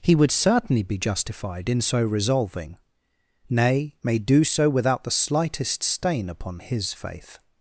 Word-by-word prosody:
He 175 - +5
would 150 -3 +4
certainly 190 - +2
be 100 +1 -6
justified 95 -1 -4
in 120 0 0
so 120 +2 +1
resolving; 105 -6 -2 0.7
nay, 130 +5 +1
may 115 -2 0
do 135 +8 +4
so 150 -1 +3
without 130 -2 0
the 120 - -7
slightest 160 +1 0
stain 135 - -1
upon 85 +1 -12
his 100 +1 -4
faith. - - -14
120 Hz, 150 wpm, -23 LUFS, 100-145 Hz, 0.7 s, He